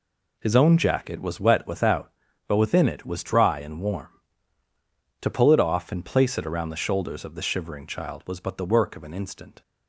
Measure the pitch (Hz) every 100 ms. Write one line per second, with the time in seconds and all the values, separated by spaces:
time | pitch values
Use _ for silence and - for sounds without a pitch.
0 | _ _ _ _ 110 117 156 165 90 78
1 | - 85 90 - 101 110 - 85 110 82
2 | - _ _ _ _ 104 110 180 139 73
3 | - 85 - 113 101 73 73 78 101 90
4 | - _ _ _ _ _ _ _ _ _
5 | _ _ 117 - 127 151 85 90 - 92
6 | - 131 131 - 82 82 80 80 - 98
7 | 90 76 80 80 78 92 80 73 71 -
8 | 76 76 - 90 95 - 90 113 104 87
9 | 78 90 98 - 92 - _ _